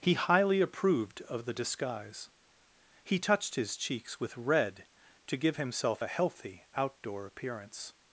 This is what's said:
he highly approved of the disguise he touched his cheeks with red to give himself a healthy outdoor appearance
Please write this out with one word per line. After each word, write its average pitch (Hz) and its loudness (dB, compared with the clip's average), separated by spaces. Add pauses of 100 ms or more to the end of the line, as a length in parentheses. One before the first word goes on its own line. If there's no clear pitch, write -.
he 180 6
highly 196 4
approved 160 2
of 117 -4
the 120 -4
disguise 113 -4 (720)
he 190 2
touched - 2
his 113 -2
cheeks - -6
with - -6
red 117 0 (400)
to 139 -4
give 151 2
himself 123 -2
a 110 -4
healthy 104 -4 (120)
outdoor 104 -4
appearance 110 -10 (180)